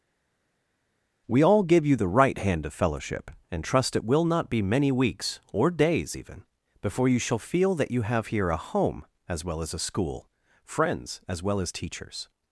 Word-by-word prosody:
We 130 +7 +4
all 210 +5 +7
give 170 -3 +5
you 140 -2 +5
the 100 -5 0
right 130 +7 +5
hand 85 -6 -2
of - - -11
fellowship, - - -3 0.2
and 80 -3 -6
trust 130 -2 +2
it - - -1
will 145 +8 +3
not 165 0 0
be 115 -2 +1
many 135 +8 +2
weeks, 125 -4 -1
or 165 +4 +3
days 160 -1 +1
even, - - -14 0.4
before 125 +5 0
you 125 -1 +4
shall 120 0 -1
feel 185 - +1
that - - -2
you 125 0 0
have 115 0 -2
here 100 -6 -1
a 80 - 0
home - - -2 0.2
as 85 -2 -5
well 80 -2 -5
as 80 -2 -6
a - - -8
school, - - -4 0.4
friends - - -2
as 90 -2 -5
well 100 +1 -1
as 85 - -4
teachers. - - -9
120 Hz, 190 wpm, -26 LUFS, 95-150 Hz, 0.4 s, all